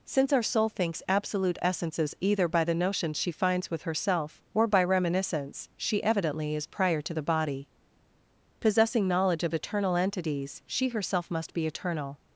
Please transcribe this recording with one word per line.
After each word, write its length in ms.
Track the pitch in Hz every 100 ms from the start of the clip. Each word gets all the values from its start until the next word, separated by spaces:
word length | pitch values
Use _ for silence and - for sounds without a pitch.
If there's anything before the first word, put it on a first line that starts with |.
Since 260 | - - 269
our 120 | 262
soul 260 | 220 220 220
thinks 340 | - 170 - -
absolute 500 | 196 - 196 185 170
essences 540 | 180 180 165 - 151 -
either 260 | 196 202 170
by 160 | 170
the 120 | 165
notions 440 | 170 180 196 160 151
she 120 | -
finds 380 | - 185 180 -
with 140 | 165
herself, 600 | - 156 - 175 151 - _
or 140 | 208 226
by 160 | 202
reminiscence, 880 | 180 185 180 180 190 156 139 - -
she 280 | _ - 202
evidently 520 | - 214 165 156 151
is 120 | 151 -
prior 340 | - 185 156
to 120 | -
the 80 | 160
body. 480 | 147 160 156 135 143 _ _ _ _ _ _ _ _ _
Possessing 460 | 220 208 226 233 190
knowledge 360 | 180 190 165
of 100 | 165
eternal 420 | 160 - 208 196
entities, 680 | 175 190 - 160 143 139 -
she 240 | - - 254
herself 420 | 226 - 180 -
must 220 | 165 160
be 120 | -
eternal. 560 | 160 - 180 165 139 143 _